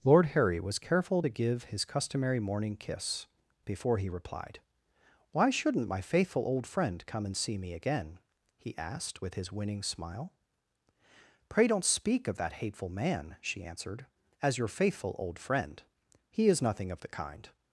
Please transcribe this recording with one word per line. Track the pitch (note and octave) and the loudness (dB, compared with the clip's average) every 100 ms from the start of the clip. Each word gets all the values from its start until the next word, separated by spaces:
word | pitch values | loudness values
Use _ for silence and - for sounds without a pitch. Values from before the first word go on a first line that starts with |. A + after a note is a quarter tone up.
Lord | C3 D#3+ D#3 | 10 8 8
Harry | D#3 G#2+ E2+ | 4 4 4
was | F#2 G#2 | -2 -4
careful | - F3 F3 F3+ | 2 0 2 0
to | D3+ | 0
give | A2 A#2 A#2+ | 0 0 0
his | - G#2 | -4 -6
customary | - C#3+ - C#3+ C3 B2+ | -2 -2 -2 0 0 0
morning | G2+ G2+ G#2+ G#2 | 0 0 -2 -4
kiss, | - - - - - _ _ _ | -6 -6 -6 -6 -10 _ _ _
before | - G2+ B2+ A2 | -6 -2 0 2
he | F#2 | 0
replied. | F2 - E2 - - _ _ _ _ _ _ _ | -6 -8 -10 -10 -16 _ _ _ _ _ _ _
"Why | D3+ A#3+ | 2 4
shouldn't | C4 D#4 A#3 G#2 | 4 2 0 0
my | F#2+ | -2
faithful | - E3+ F#3+ C3+ A#2 | 2 2 4 0 2
old | C3 A#2+ | 0 0
friend | - D3 F#2 | 0 0 -2
come | - A2+ G2+ | -6 -4 -2
and | F#2+ | -2
see | - G#2 | -2 -4
me | F2+ | -4
again?" | E2+ B2+ C#3+ D#2 F2 _ _ _ _ | -4 -2 -2 -4 -12 _ _ _ _
he | A#2 - | -10 -6
asked, | E2 C#3+ - - | -6 -6 -8 -6
with | F#2 - | -6 -6
his | F2+ | -6
winning | G2+ G#2 G#2 | -4 -4 -4
smile. | G#2 - E2+ F#2+ F3 _ _ _ _ _ _ _ _ - - _ _ | -6 -6 -8 -8 -10 _ _ _ _ _ _ _ _ -20 -20 _ _
"Pray | - A#3 | 4 4
don't | G#3 | 4
speak | - - - B3 - | 2 0 0 0 -2
of | F#2+ | -4
that | E2+ - | -4 -4
hateful | A2 - F#2 | -8 -6 -6
man," | F#2 D3 B2 D2+ - | -2 -2 -2 -6 -8
she | - - | -8 -6
answered, | E2+ E2 F2+ A2 C3 _ _ _ | -10 -10 -10 -10 -14 _ _ _
"as | C#3+ B2 | 0 2
your | A#2 | -2
faithful | - G3 - G2 - | 2 0 0 -6 -4
old | F2+ E2+ | -6 -8
friend! | - C3+ D2 - _ _ _ _ _ | -2 -2 -2 -10 _ _ _ _ _
He | - A3 | 4 4
is | E3+ | 6
nothing | A#2 G2+ F#2 | 2 0 -4
of | F2 | -6
the | - | -8
kind. | - D2+ C#2+ - _ _ | -8 -8 -10 -18 _ _